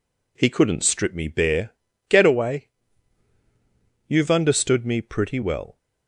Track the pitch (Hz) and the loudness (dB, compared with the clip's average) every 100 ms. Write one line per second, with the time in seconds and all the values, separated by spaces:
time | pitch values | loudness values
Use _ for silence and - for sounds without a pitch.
0 | _ _ _ _ 127 - 117 85 - - | _ _ _ _ -2 2 0 2 -2 -2
1 | 104 85 78 78 80 78 110 _ _ _ | -6 -4 -6 -2 0 0 -4 _ _ _
2 | _ 196 185 120 117 139 _ _ _ _ | _ 4 6 2 -2 -6 _ _ _ _
3 | _ _ _ _ _ _ _ _ _ _ | _ _ _ _ _ _ _ _ _ _
4 | _ 151 151 165 151 139 - 131 120 117 | _ -2 2 2 2 0 0 -2 0 -6
5 | - - 104 131 95 71 50 _ _ _ | -4 -6 -4 -4 -4 -6 -8 _ _ _